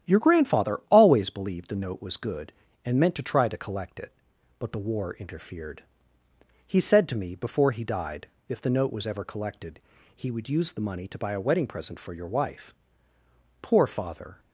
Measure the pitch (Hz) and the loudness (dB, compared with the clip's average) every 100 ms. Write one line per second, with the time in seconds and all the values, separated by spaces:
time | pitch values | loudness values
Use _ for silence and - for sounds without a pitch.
0 | - 196 311 339 285 113 104 104 _ 214 | 4 4 6 4 4 2 0 -4 _ 8
1 | 208 123 95 - 98 87 - 101 95 92 | 10 8 2 -4 -6 -8 -6 -6 -6 -8
2 | 98 - 113 78 76 _ _ _ 123 123 | -8 -6 -6 -6 -10 _ _ _ -2 2
3 | 175 - 127 139 117 - - 98 - - | 2 0 0 2 2 -2 -8 -8 -8 -14
4 | - _ _ _ _ _ 120 110 101 110 | -16 _ _ _ _ _ -8 -6 -4 -4
5 | 92 - 95 80 - 85 78 73 _ _ | -4 -8 -12 -12 -12 -12 -12 -14 _ _
6 | _ _ _ _ _ _ _ 190 - 208 | _ _ _ _ _ _ _ 0 4 4
7 | 170 113 90 92 - - 139 110 113 101 | 2 -6 -6 -8 -6 2 2 0 -6 -6
8 | 78 76 - _ _ 120 131 131 135 110 | -6 -10 -14 _ _ -6 -2 0 0 -4
9 | 107 101 92 107 104 - 82 78 _ _ | -6 -6 -8 -8 -8 -8 -16 -16 _ _
10 | _ _ 131 117 110 151 175 - 104 90 | _ _ -6 -6 -4 -2 -2 -2 -6 -6
11 | 92 - 104 101 107 175 131 87 - 107 | -10 -8 -6 -4 0 0 -2 -6 -10 -12
12 | - 85 87 117 131 - - _ _ _ | -12 -12 -6 -4 -4 -8 -20 _ _ _
13 | _ _ _ _ _ _ - 220 143 - | _ _ _ _ _ _ 2 4 4 0
14 | 90 82 - - _ | -8 -10 -16 -18 _